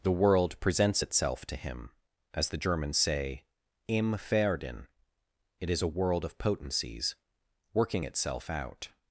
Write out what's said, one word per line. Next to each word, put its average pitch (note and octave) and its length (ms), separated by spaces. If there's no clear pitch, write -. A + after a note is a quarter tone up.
The F#2+ 80
world F#2 480
presents G2+ 440
itself - 460
to - 100
him, B1 340
as D#2+ 160
the - 80
Germans D#2 400
say, C#2 460
Im A2 240
Werden. F2 760
It E2+ 100
is F2 120
a F#2 80
world F2 340
of - 160
potencies, C2+ 800
working G#2+ 320
itself - 480
out. C#2+ 380